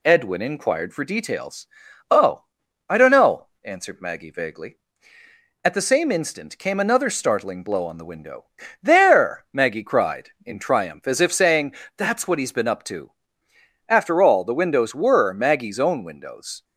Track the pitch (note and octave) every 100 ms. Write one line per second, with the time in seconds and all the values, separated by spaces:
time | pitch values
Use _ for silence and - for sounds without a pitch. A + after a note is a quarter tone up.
0 | D3 E3+ A2 F2+ A#2+ D3+ - D#2+ F2+ -
1 | C3+ G#3+ - F2 C#3+ - - _ - -
2 | _ D4+ B3 - _ _ _ _ _ G3+
3 | B3+ C4+ E3+ D#2 _ _ G2+ F#2 - -
4 | F2+ E2 D#2+ D#2+ D#2+ D2+ D#2+ _ _ _
5 | _ _ - _ _ _ F3 G3 - C4+
6 | E4 F3 D3+ - D#2 - F#3+ G3 G3+ B3+
7 | C4+ - C#3 G#2 F#2+ F#2 F2+ G2 E2+ E2
8 | E2 D#2+ D2+ B1 _ _ - - G#3 F4
9 | G4 A3+ A2 - _ C#3 C3 A2 G#2 B2+
10 | F2 C2+ - _ - G2 - B2 F#2 D2+
11 | - C3 F3 - F3+ D#3+ C#3+ - - -
12 | G#3 A3+ - E3 B2+ B2 A#2 G#2 - F2+
13 | C2+ _ _ _ _ _ _ _ - -
14 | - E3+ F#3 G2 F#2 C3 F3+ C#3 A2+ C3+
15 | A3+ A#3+ G2+ F#2+ C3 D3+ A2+ G2 D#3 D#3
16 | E2+ C#2+ C#2 G#1+ - - _